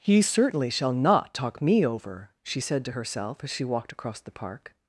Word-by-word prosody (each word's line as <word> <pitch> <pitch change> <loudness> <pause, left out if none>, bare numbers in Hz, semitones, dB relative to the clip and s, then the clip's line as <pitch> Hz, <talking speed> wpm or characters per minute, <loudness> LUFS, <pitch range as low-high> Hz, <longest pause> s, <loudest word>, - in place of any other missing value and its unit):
"He 205 0 +6
certainly 205 - +2
shall 130 +2 0
not 130 +4 +3
talk 120 -1 -5
me 205 +8 +5
over," 100 -4 -6
she 135 - -4
said 135 0 -2
to 125 - -6
herself 120 +2 -7
as 140 - -7
she - - -4
walked 120 -2 -4
across - - -10
the - - -18
park. - - -13
130 Hz, 210 wpm, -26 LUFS, 115-145 Hz, -, He